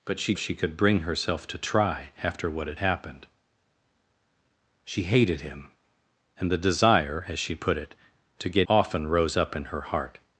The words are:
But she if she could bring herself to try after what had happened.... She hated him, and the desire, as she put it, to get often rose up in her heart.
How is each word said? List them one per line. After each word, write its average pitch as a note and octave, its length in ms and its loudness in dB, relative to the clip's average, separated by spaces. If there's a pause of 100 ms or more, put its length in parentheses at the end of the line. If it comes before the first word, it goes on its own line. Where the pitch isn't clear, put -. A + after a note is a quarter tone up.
But - 160 -6
she - 140 0
if G2 80 0
she - 160 -6
could D#2 200 -4
bring G2+ 260 4
herself E2 460 -4
to F#2 100 -10
try F#2 520 0 (140)
after E2+ 260 -4
what D#2 160 -4
had D2+ 140 -8
happened.... E2 480 -4 (1600)
She - 180 -4
hated F#2 380 4
him, C#2 300 -14 (680)
and F2+ 100 0
the F2+ 80 2
desire, F2 720 4
as D2+ 100 -6
she - 160 -6
put D#2+ 220 0
it, D2+ 180 -10 (440)
to - 100 -6
get F2+ 200 2
often F#2+ 380 2
rose E2 320 2
up E2 180 0
in C#2+ 100 -6
her D2+ 160 -6
heart. C#2+ 360 -6 (220)